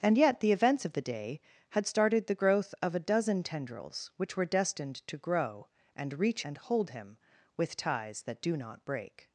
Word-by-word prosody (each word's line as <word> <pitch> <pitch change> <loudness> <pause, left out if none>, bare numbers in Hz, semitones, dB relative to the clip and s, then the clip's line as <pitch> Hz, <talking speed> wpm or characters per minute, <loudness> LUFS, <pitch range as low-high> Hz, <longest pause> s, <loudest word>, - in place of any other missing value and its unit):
And 215 +2 +6
yet 285 -3 +7
the 215 -1 +5
events 240 +5 +5
of 170 - -4
the 145 - -1
day 125 +2 -6 0.3
had 210 -2 +1
started 215 +1 +4
the 200 - +1
growth 195 +1 +4
of 180 -1 0
a - - +2
dozen 210 +1 +2
tendrils, 135 -8 -7
which 190 +2 -4
were 185 -1 +1
destined 165 -7 0
to 155 - -7
grow, 150 -10 -2 0.3
and 140 +1 -6
reach 220 -2 +1
and 145 0 -5
hold 230 -5 -1
him 110 -3 -13 0.4
with 165 -1 -1
ties 115 -10 -3
that 120 -3 -8
do 170 -1 0
not 115 -6 -10
break. - - -7
175 Hz, 200 wpm, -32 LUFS, 140-210 Hz, 0.4 s, yet